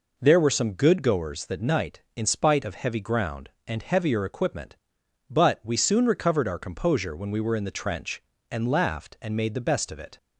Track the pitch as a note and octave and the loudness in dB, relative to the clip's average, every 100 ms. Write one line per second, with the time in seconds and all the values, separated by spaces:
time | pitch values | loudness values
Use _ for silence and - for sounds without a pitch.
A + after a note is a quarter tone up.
0 | _ _ B2+ F3 D3+ - A#2 F#2 C#3+ F#3 | _ _ 6 6 6 2 -2 4 4 4
1 | B2+ F#2+ D#2+ C#2+ - F2+ A#2 D#3 E2 - | 2 0 -2 -8 -8 -4 0 -2 -2 -10
2 | _ - G#2+ - D#3 D3 A2+ - B2+ A2+ | _ -6 -4 2 2 2 0 -4 -4 -4
3 | G2 A#2 F2+ C#2+ - _ - A2+ - F#3 | -2 0 0 -6 -14 _ -8 -8 -2 0
4 | F3 G#2+ F#2+ - F#3 E2 - - _ _ | 2 0 -2 -4 -4 -4 -12 -18 _ _
5 | _ _ _ B2 E3 - G#2+ A#2+ - G#3 | _ _ _ 4 4 2 -4 -2 2 2
6 | B3 G3+ E3+ D#3 G#2+ F2 G#2 E2 F3 C3+ | 2 2 0 2 0 -4 -8 -4 0 0
7 | F#2 D2+ G2+ G#2+ A2 A2 G2 - G2+ E2 | -2 -8 -4 -4 -2 -2 -4 -6 -4 -4
8 | - - _ _ _ A#2+ A#2 D3+ D3 D#2 | -6 -12 _ _ _ -4 0 0 0 -4
9 | - - A2+ G#2+ A2 A2+ B2 C3+ - D2 | -12 -14 -6 -2 -2 -2 -2 -2 -4 -10
10 | D2+ - _ | -14 -18 _